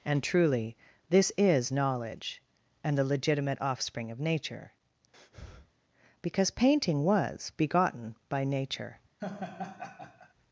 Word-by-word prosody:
And 145 -2 +1
truly 125 -11 +2 0.3
this 190 +2 +6
is 165 -11 +4
knowledge 130 -5 -3 0.4
and 150 -2 0
the 135 - +4
legitimate 140 0 0
offspring 125 -3 -3
of 115 - -12
nature, 160 -1 -4 1.5
because 185 +2 +1
painting 245 - +3
was 195 +2 +1
begotten 150 -8 +1
by 140 -1 -1
nature. 135 0 -4
140 Hz, 95 wpm, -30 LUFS, 130-175 Hz, 1.5 s, this